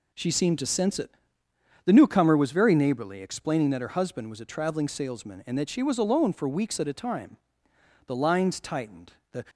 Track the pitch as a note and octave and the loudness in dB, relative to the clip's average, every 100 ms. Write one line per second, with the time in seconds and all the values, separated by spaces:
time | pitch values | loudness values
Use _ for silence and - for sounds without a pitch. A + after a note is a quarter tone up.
0 | _ - F3 - F3+ E3 C3 - F#3+ - | _ -6 -4 0 0 0 -2 -2 -2 -2
1 | - _ _ _ _ _ _ _ - A3 | -12 _ _ _ _ _ _ _ 6 8
2 | C4 G3 D#3+ D#3 C3+ D#3+ A3+ D#3 C#3+ B2 | 8 6 6 4 2 2 4 4 4 0
3 | G2+ G2 F#2+ - - D#3+ D3 C3 A#2+ F3+ | -6 -12 -12 -8 -2 0 2 0 -4 -4
4 | F#3 - A2 G#2+ A#2 - D#3 D#3 D3 - | -4 -6 -12 -12 -12 -6 -6 -4 -6 -6
5 | C3+ A#2+ G#2 F#2+ A2 B2+ D3 - C#4 A#3+ | -8 -8 -12 -14 -6 -4 -4 -4 -4 -2
6 | G#3 C#4+ C4+ - C#3+ D3+ A3 - D3 C#3 | 0 0 0 -2 -4 -4 -6 -4 -6 -6
7 | B3 F3 F#2 - _ _ _ _ _ _ | -8 -8 -10 -20 _ _ _ _ _ _
8 | - B2 D3+ F3 F#3 - - D3+ A2 E2+ | -10 -2 0 2 0 -2 -8 -8 -8 -16
9 | F2 _ _ B2+ - | -20 _ _ -14 -14